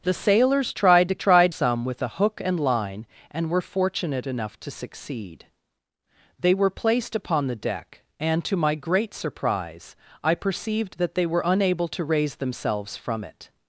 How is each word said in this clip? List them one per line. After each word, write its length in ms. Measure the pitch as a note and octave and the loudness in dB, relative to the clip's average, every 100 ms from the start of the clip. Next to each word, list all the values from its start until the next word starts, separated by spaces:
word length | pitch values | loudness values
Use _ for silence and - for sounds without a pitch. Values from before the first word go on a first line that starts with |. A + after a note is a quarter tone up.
The 120 | F3+ | -2
sailors 580 | F3+ - G#3 C4 C#4 C4 | 0 2 4 4 2 0
tried 360 | - F#3+ F3 F3+ | 2 6 6 6
to 120 | F#3 | 0
tried 360 | - F3+ F3 | 6 6 6
some 360 | - C3 A#2+ | 2 0 2
with 180 | B2 B2 | -2 -2
a 140 | A#2+ - | -6 0
hook 240 | G#3 - | -2 0
and 160 | F#3 F3 | -2 0
line, 480 | C#3+ A#2+ G2+ G2 - - - | 2 0 -2 -8 -12 -20 -10
and 180 | D#3 D#3+ | -6 -2
were 120 | F3+ | -2
fortunate 640 | - G3 F#3 - E3 C3+ C3+ | -2 -2 -2 -2 -2 -2 -2
enough 320 | B2+ G#2+ - | -4 -6 -8
to 100 | - | -14
succeed. 760 | - B2 - - B2 G2 E2 - _ _ _ _ _ _ _ _ _ | -10 -12 -12 -10 -8 -8 -14 -20 _ _ _ _ _ _ _ _ _
They 180 | F3+ | 0
were 160 | F#3+ F#3+ | 2 2
placed 440 | - A3+ A#3+ - | 2 0 0 -2
upon 320 | G#3+ - D#3+ C#3 | -8 -2 0 0
the 80 | |
deck, 480 | A#2 A#2+ F#2 - - _ _ | -2 -4 -6 -10 -20 _ _
and, 260 | D#3+ D#3+ | -2 -2
to 120 | - F#3 | -2 0
my 180 | D3+ | 0
great 400 | D3+ D#3+ F#3 A3+ | -2 0 -2 -2
surprise, 800 | - D#3 - B2+ G2 E2 E2+ - - - - | -6 -8 -2 -2 -2 -4 -12 -18 -20 -20 -4
I 100 | D#3 | -2
perceived 640 | E3+ G3 F#3 - G#3+ G3+ E3 | 0 -2 -4 -4 -4 -4 -4
that 160 | F3 | -2
they 120 | - E3+ | 0 0
were 180 | E3+ | 0
unable 440 | E3+ F#3+ F#3+ E3+ E3+ | 0 0 0 0 -4
to 160 | - | -4
raise 320 | D3+ D#3 D3+ - | 0 0 0 -2
themselves 600 | C3 A#2+ B2+ G#2 G2+ - | -6 -2 -2 -2 -6 -10
from 280 | - A2+ F2 | -6 -6 -6
it. 240 | _ - _ | _ -20 _